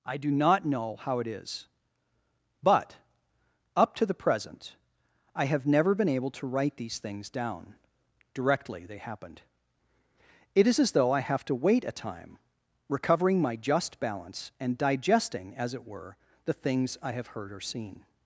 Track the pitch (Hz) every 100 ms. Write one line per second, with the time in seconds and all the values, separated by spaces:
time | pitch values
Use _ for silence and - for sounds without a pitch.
0 | - 139 147 143 151 196 156 131 113 107
1 | - 127 113 101 - - - _ _ _
2 | _ _ _ _ _ _ 175 165 - -
3 | _ _ _ _ _ _ _ 175 220 -
4 | 208 185 - 110 82 67 - _ _ _
5 | _ _ _ - 135 147 135 147 175 196
6 | 196 131 131 - 131 135 143 - 117 -
7 | 110 101 101 131 120 87 90 - _ _
8 | _ _ _ - 131 139 - 92 90 104
9 | - 107 90 78 _ _ _ _ _ _
10 | _ _ _ _ _ 196 208 247 247 151
11 | 123 139 - 139 - 127 160 240 - -
12 | 110 87 82 80 _ _ _ _ _ 139
13 | - 170 185 190 135 117 113 156 - -
14 | 120 101 87 - - _ 127 123 143 135
15 | 151 226 - 107 95 127 123 127 104 98
16 | 87 - _ _ - 147 143 131 127 -
17 | 139 120 120 - 98 101 - 123 107 -
18 | _ _